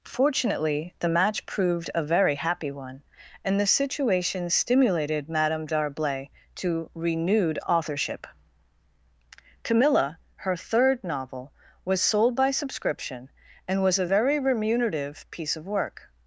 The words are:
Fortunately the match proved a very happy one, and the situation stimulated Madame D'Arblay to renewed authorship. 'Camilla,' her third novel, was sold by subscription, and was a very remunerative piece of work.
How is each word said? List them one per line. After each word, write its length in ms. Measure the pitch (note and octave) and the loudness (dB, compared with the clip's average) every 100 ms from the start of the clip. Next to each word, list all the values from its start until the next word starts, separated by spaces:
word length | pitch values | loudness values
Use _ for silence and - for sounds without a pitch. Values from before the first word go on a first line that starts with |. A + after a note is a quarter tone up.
Fortunately 920 | - - C#4 C4+ A#3 D#3 D#3 D3 F3 _ | -8 2 2 2 0 0 0 0 -4 _
the 100 | E3+ | 0
match 380 | E3 G3 G#3 | 2 2 -2
proved 460 | - - F3+ E3+ E3+ | -6 0 0 0 -2
a 80 | F3 | -4
very 340 | D3+ F3 F3+ C#3+ | 0 2 2 0
happy 360 | E3 F3 D3 | -2 -2 -6
one, 300 | C#3 C3 C3+ _ - - - | -6 -10 -12 _ -20 -20 -8
and 160 | - G3 | -2 0
the 60 | G3+ | 0
situation 840 | - C#4 - C4 F3+ F3 F#3+ F3 | 0 -2 0 2 2 0 -4 -2
stimulated 800 | - - B3+ B3 E3+ D3 D3+ D3 | -2 2 4 4 2 0 -2 -2
Madame 380 | D#3+ D#3 D#3+ D3+ | 0 0 0 -2
D'Arblay 640 | D#3 D3+ C#3+ D3+ C3+ C#3 - _ - | -2 -2 -2 -2 -2 -8 -20 _ -4
to 340 | F3+ E3 - | -2 -2 -4
renewed 640 | E3 E3+ E3 E3+ G#3+ E3+ D#3 - | -4 -2 0 2 2 2 -2 0
authorship. 580 | E3+ E3 C#3+ - A2+ - - _ _ _ _ _ _ _ _ _ - - _ | 0 0 -6 -6 -8 -12 -20 _ _ _ _ _ _ _ _ _ -20 -20 _
'Camilla,' 560 | - A3+ C#4 A3+ C3+ E3 _ - | 0 4 6 4 2 -4 _ -8
her 200 | F#3+ F3 | -4 -4
third 480 | - A3+ C4 C4 | 0 2 4 2
novel, 480 | F3 C#3 C3 B2+ C#3 _ - _ | -2 -4 -4 -10 -12 _ -20 _
was 160 | - F#3+ | -2 0
sold 340 | - G#3 A#3 | 2 2 2
by 160 | A#3+ C4+ | 2 0
subscription, 800 | C4+ C#4 - F3 C#3+ - B2 C3 _ - - - | 0 -6 -4 -4 -4 -8 -10 -12 _ -20 -16 -4
and 140 | F#3+ | 0
was 160 | F#3+ F3+ | 2 2
a 80 | |
very 340 | F3 G3 B3+ D4 | 2 2 2 0
remunerative 880 | C4+ A#3 G#3+ A#3 A#3+ D#3+ C#3+ D3 - | 0 0 0 0 0 -2 -6 -10 -16
piece 240 | - D3+ D#3 | -8 -6 -6
of 100 | E3+ | -4
work. 460 | G3+ A#2+ - - _ | -4 -4 -8 -20 _